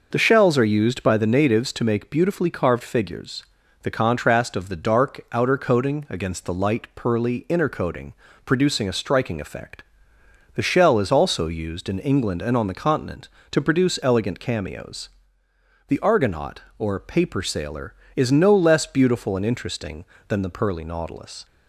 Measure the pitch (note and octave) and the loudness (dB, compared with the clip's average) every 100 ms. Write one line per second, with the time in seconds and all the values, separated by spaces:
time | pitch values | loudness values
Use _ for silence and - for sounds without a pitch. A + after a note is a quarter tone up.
0 | _ C#3+ - A3+ F#3+ C#3 A2 G#2 A2 B2+ | _ -2 4 6 6 6 4 4 2 2
1 | C3 A2 A2 B2+ D3+ A2 C3 - A#2 G#2 | 2 2 2 4 4 2 0 -2 0 -2
2 | - C#3+ F3+ - F3 - C3 A#2+ - B2 | -2 -2 0 0 -4 0 2 2 0 -4
3 | F2+ A1 - - - _ _ _ A#2 - | -4 -10 -12 -16 -18 _ _ _ -10 -2
4 | A2+ B2 C3 A#2 B2 G2+ F#2+ F2 A2+ A2 | 0 2 2 2 0 -6 -8 -6 0 2
5 | C3+ - _ A#2+ B2 C3+ - A#2+ C3+ D3 | 0 -4 _ -2 0 0 2 2 2 -6
6 | D3 F2+ F#2 F2 - F2+ G2 A#2 - - | -8 -6 -6 -6 -6 -2 -2 -2 -6 -6
7 | B2 A#2 A#2+ B2 - E3+ C#3+ - F2+ D2 | -2 0 -2 -4 -2 -2 -2 -2 -6 -6
8 | C#2 - _ - - B2 C#3+ - G2+ - | -14 -18 _ -20 0 2 2 2 -4 -4
9 | - C3+ C3 D#2+ D2 - - - _ _ | 0 0 0 -8 -8 -14 -16 -20 _ _
10 | _ _ _ _ _ - - F3+ F3 A2+ | _ _ _ _ _ -6 0 4 6 4
11 | G2 C#3+ F#3 - E2 D#2+ D#2+ E2+ - F#2+ | 2 2 2 0 -4 -4 -8 -8 -6 -4
12 | C#3+ C#3 A2 F2+ A2 B2+ G#2 F2+ D3+ D#3 | 0 0 0 -4 -2 0 -2 -2 -2 -2
13 | F2 D2+ - _ _ D3+ C#3+ D#3+ F3+ - | -6 -14 -18 _ _ -2 0 2 0 0
14 | C3+ A#2+ G2+ E2+ - A#2 F2 A#1 - - | 2 2 0 -6 -6 -4 -6 -10 -14 -16
15 | - _ _ _ _ _ _ _ _ C#3+ | -18 _ _ _ _ _ _ _ _ 0
16 | F#3+ A3 B2 D#2+ C#2+ - - _ G#2 F#2+ | 2 2 0 -2 -10 -14 -20 _ -6 -6
17 | - E3+ F3 - - - D2 D2+ C#2 _ | -2 -2 0 -4 -6 -6 -6 -10 -14 _
18 | _ - B2 C#3+ F#3+ G#3 E3 D#3 - C3+ | _ -2 2 4 6 6 6 4 2 2
19 | C3 A#2+ A#2 F#2+ G#2 A#2+ E2+ - E2+ D#2 | 2 2 -2 -2 -2 -4 -6 -10 -10 -12
20 | - - _ G#2 F#2+ - G#2+ E2+ D#2+ E2+ | -16 -20 _ -2 -2 -2 -4 -4 -8 -8
21 | E2 G1+ - - - _ | -8 -12 -16 -20 -20 _